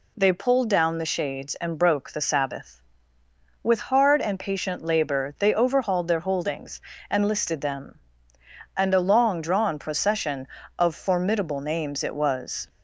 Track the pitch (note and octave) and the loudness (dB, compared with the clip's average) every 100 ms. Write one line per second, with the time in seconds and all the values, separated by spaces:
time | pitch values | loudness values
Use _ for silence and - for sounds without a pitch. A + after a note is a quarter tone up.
0 | _ - F#3+ F3+ - B3 A#3 F#3+ D#3+ E3 | _ 0 2 2 2 2 4 2 2 0
1 | D#3+ - C#3+ C3+ C#3 - E3+ D#3 F3 D3 | -4 -4 -4 -6 -8 -6 -6 2 2 2
2 | - D3+ - D3 C3 B2 - - _ _ | -2 -6 -2 0 -2 -6 -14 -20 _ _
3 | _ _ _ _ _ _ A3 A3+ - C4+ | _ _ _ _ _ _ 0 0 2 4
4 | C#4 D4 G#3+ F#3+ - G3 - F3+ E3 D#3+ | 4 4 0 -4 -4 -4 -4 -4 0 2
5 | D3 C#3 C3+ - G#3 - B3 C4+ A3+ F#3 | 2 0 -2 0 0 2 2 2 2 -2
6 | E3+ E3 F#3 F#3 D#3 C#3+ - - - - | 0 0 0 -2 -2 -6 -10 -18 -18 -20
7 | - G#3 G3+ G#3 - D#3 C#3+ C#3+ - - | -4 0 0 0 -2 -2 -2 -4 -10 -18
8 | _ _ _ _ _ - - - F#3+ F#3 | _ _ _ _ _ -20 -10 -2 2 2
9 | F3+ G#3+ A#3+ F3 D#3 F#3+ G#3+ D3+ - D3+ | 4 4 4 0 0 0 0 -2 -4 0
10 | G3+ G#3+ D#3 C#3 C3+ - - - F3 - | 0 0 -2 -4 -8 -16 -18 0 0 0
11 | - F3+ F3+ G#3+ D#3+ C#3+ D3 E3 D3 C#3+ | 0 2 2 0 -2 -4 -2 -2 -4 -4
12 | D#3 C#3+ D3 C3 - - - _ | -6 0 0 0 -4 -10 -12 _